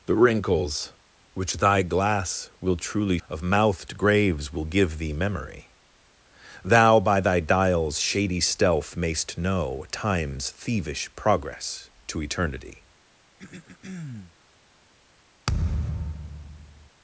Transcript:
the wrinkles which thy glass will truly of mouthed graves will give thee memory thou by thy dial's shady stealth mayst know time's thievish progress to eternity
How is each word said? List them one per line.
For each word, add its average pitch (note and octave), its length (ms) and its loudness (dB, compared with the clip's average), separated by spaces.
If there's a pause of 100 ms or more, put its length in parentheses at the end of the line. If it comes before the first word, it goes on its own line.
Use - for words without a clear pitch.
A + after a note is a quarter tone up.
the F#2 80 2
wrinkles G2 760 2 (420)
which F#2+ 220 -4
thy G2 260 4
glass F#2+ 680 0 (100)
will F#2 160 0
truly F#2+ 520 -2
of D#2+ 140 -8
mouthed G2 560 0
graves F#2 560 2
will D#2+ 100 -4
give E2 360 0
thee D#2 120 -4
memory F#2 600 -6 (920)
thou A2+ 380 8
by G2 180 4
thy F#2 220 2
dial's F2 580 2
shady F#2+ 400 0
stealth E2+ 560 0
mayst E2 420 -4
know D#2+ 540 -2
time's D2+ 580 -4
thievish D#2+ 640 -6
progress - 760 -2 (180)
to - 140 -6
eternity D2 640 -6 (4000)